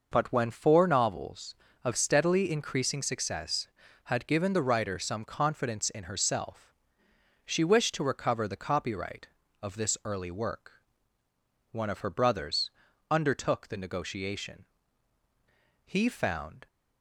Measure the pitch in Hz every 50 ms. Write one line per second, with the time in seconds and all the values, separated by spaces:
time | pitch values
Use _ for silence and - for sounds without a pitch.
0 | _ _ - 123 113 - - 123 117 117 - - - 156 151 170 185 180 147 127
1 | 120 110 90 - 69 - - - - - - _ _ _ _ _ - 127 117 -
2 | - - 151 143 151 175 180 190 196 165 160 151 - - - 131 123 - - 143
3 | - - 131 - - - 101 78 80 - - - - _ _ _ - - - _
4 | _ - 127 123 - - 147 160 175 196 196 185 139 127 120 113 107 98 92 85
5 | - - 120 110 110 - - - 147 151 156 - 147 123 110 107 - - - 113
6 | 90 - 101 92 - - 143 113 101 - - - - _ _ _ _ _ _ _
7 | _ _ _ _ _ _ _ _ _ - - - 160 165 214 240 - - - -
8 | 156 135 120 - - 135 120 113 110 98 95 - - - 143 147 - 131 107 87
9 | 85 - - - - _ _ _ _ _ _ _ - 101 92 107 110 104 - -
10 | _ 110 101 95 90 87 87 98 117 101 80 _ _ - - _ _ _ _ _
11 | _ _ _ _ _ _ _ _ _ _ _ _ _ _ - 113 110 101 - -
12 | - 101 92 - 123 123 110 92 73 73 - - - - _ _ _ _ _ _
13 | _ _ 151 160 156 143 120 - - - 131 - - - 110 101 92 90 98 90
14 | 90 - - 98 95 98 101 98 - - - - - _ _ _ _ _ _ _
15 | _ _ _ _ _ _ _ _ _ _ _ _ _ _ _ _ _ _ - 185
16 | 220 240 - - - 104 85 78 73 82 - 135 - _ _ _ _ _ _ _